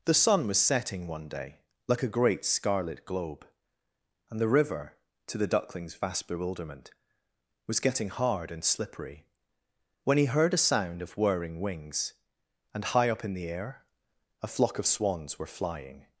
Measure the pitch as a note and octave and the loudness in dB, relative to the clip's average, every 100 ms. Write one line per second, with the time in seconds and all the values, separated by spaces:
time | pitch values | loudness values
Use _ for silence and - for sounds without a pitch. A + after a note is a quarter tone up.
0 | - D#3+ - G3 A2+ G2 - C3 - F#2 | 4 4 6 4 4 2 4 2 0 -6
1 | E2+ D#2 D2+ C#2+ C2+ - _ _ - A#2+ | -6 -8 -8 -8 -8 -12 _ _ 0 0
2 | B2 A2+ A#2+ F#2 - - G#2 G2 F2 C#2+ | 2 4 4 4 0 0 2 0 0 -6
3 | - F#2 E2 D2 - _ _ _ _ _ | -4 -4 -4 -8 -16 _ _ _ _ _
4 | _ _ _ A2 A2+ C3+ D3 D#2 D2 _ | _ _ _ -2 4 4 4 -4 -8 _
5 | _ _ - G#2+ G2+ G#2+ - F2+ E2+ - | _ _ -10 -2 2 2 0 -10 -10 -6
6 | F#2+ F#2 - F2 F2+ F#2 D#2+ C#2 - _ | -4 -4 -4 -4 -2 -4 -8 -10 -16 _
7 | _ _ _ _ _ _ - A2+ C3+ B2+ | _ _ _ _ _ _ -4 0 0 0
8 | G2+ - B2 F2 E2 E2 - - G#2+ - | -6 0 0 0 -4 -4 -2 -2 -4 -6
9 | C#2 D2+ _ _ _ _ _ _ _ _ | -10 -12 _ _ _ _ _ _ _ _
10 | - C#3+ C#3+ C#3 E3 F3 - B2 F2+ F2 | 2 4 4 4 2 2 2 2 0 -6
11 | F2 - G#2 F2+ E2 E2 G2 E2+ D2+ - | -8 0 2 2 -2 -4 -4 -6 -6 -6
12 | - _ _ _ _ _ _ G#2+ G#2 B2 | -6 _ _ _ _ _ _ -8 2 4
13 | A#2+ A2 G#2 F#2 E2+ E2+ A2+ - _ _ | 4 0 -4 -4 -4 -6 -8 -12 _ _
14 | _ _ _ _ A2 - A#2+ - - - | _ _ _ _ -6 2 2 2 0 2
15 | G#2 F2 D2 - D#2 - F2+ D#2+ C2+ C2+ | 0 -2 -8 -10 -10 -4 -4 -4 -10 -16
16 | - _ | -20 _